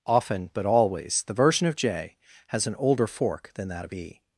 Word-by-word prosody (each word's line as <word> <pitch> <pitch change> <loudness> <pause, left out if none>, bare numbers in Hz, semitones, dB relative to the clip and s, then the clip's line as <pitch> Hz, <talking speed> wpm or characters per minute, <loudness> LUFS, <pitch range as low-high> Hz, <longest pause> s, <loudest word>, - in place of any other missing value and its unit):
Often 105 -6 +1
but 100 - -4
always 100 -3 +3
the - - -8
version 160 +6 +4
of 165 - -1
J 125 -7 -3 0.3
has 110 -2 -1
an 110 - -5
older 130 -4 +2
fork 95 - -4
than 95 - -8
that 85 -2 -9
of 85 - -14
E. 85 -4 -12
110 Hz, 205 wpm, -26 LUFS, 95-130 Hz, 0.3 s, version